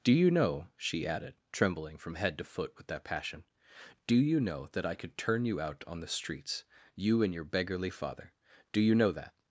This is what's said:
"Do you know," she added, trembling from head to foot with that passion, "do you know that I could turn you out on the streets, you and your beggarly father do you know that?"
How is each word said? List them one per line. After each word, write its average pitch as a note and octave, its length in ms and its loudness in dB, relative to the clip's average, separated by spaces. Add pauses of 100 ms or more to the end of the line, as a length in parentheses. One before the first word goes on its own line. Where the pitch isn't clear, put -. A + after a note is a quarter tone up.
"Do A#2+ 100 6
you F3 180 6
know," F2 460 2
she - 280 -4
added, - 300 -4 (160)
trembling D#2+ 460 0
from E2 180 -10
head E2+ 240 0
to - 40 -8
foot - 320 -6
with - 120 -18
that D2 160 -6
passion, - 400 -8 (640)
"do A#2 80 4
you D3 240 4
know D2+ 320 -2
that F2+ 140 -2
I E2+ 100 -2
could - 200 -12
turn A#2 300 0
you G2 160 -2
out D2+ 240 -8
on E2+ 140 -8
the D#2+ 80 -8
streets, - 560 -8 (320)
you A2 260 2
and F#2+ 140 2
your E2 100 -6
beggarly F#2 460 -2
father - 420 -8 (380)
do G#2+ 100 2
you A2 140 6
know A2+ 160 6
that?" D2+ 240 -10 (160)